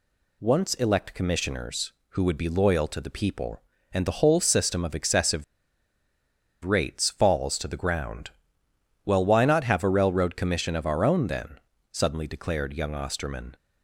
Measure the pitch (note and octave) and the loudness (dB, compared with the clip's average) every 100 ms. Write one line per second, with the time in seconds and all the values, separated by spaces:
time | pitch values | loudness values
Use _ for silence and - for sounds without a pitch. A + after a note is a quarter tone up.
0 | _ _ _ _ G#2 D3+ F#3+ - A#2+ G2 | _ _ _ _ 0 0 0 -2 2 0
1 | - - F2+ E2+ - B1+ A#1 - - _ | -2 -4 -2 0 -2 -6 -8 -8 -10 _
2 | _ - F2+ D#2 E2 E2 G2+ E2+ D2+ - | _ 0 0 0 -2 2 4 4 0 -6
3 | C#2+ - G2 - A#1+ A1 _ _ _ G2 | -10 -4 -4 -4 -10 -10 _ _ _ -2
4 | F2+ - D3+ E3 - G#2 - F2 E2+ D#2+ | -2 2 4 4 2 0 0 -4 -4 -4
5 | - F#2+ - E2 - _ _ _ _ _ | 0 2 2 -4 -8 _ _ _ _ _
6 | _ _ _ _ _ _ F2+ G2+ C2+ - | _ _ _ _ _ _ 0 2 2 -2
7 | - - G#2 D2+ C#2 - D2+ - F2+ E2+ | -4 4 4 4 0 -4 -6 -4 -2 -2
8 | B1 A1 - _ _ _ _ _ _ _ | -4 -10 -14 _ _ _ _ _ _ _
9 | - F#2+ F#2 A2 C3 D#3+ A#2+ F#2 G2 G2 | 0 2 4 4 6 2 2 0 2 4
10 | G2 F2+ F2+ - F2+ E2+ - E2 D#2 D2+ | 4 2 0 -2 -2 -2 -2 -4 -2 0
11 | A#2 F3+ G#2+ C2 - - _ _ _ - | 2 2 0 -4 -8 -18 _ _ _ -2
12 | E2 D#2 D#2 D2 - D#2 C#2 C#2+ D2+ D2 | -2 -2 -8 -8 -4 -4 -4 -4 -6 -4
13 | C#2 - C#2+ C2 B1 - _ _ | -6 -8 -8 -8 -12 -18 _ _